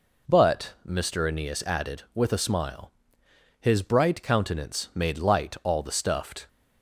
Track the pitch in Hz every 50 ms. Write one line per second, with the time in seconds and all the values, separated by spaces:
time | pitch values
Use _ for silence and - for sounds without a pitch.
0 | _ _ _ _ _ - 165 175 117 82 78 - - - - _ _ - 90 90
1 | 85 - - 90 80 80 78 78 76 71 73 - - - 87 - - - 69 -
2 | - _ _ 113 120 113 110 101 - - 104 87 76 69 - - - - _ _
3 | _ _ _ _ _ _ _ _ _ _ _ _ - 123 113 101 92 _ 117 123
4 | 151 170 170 - - - 120 110 95 - 87 80 73 - - - - - _ 87
5 | 85 82 80 76 82 101 104 85 73 - - - _ 90 82 76 71 71 - -
6 | - - - 69 - - - - - _ _ _ _ _ _ _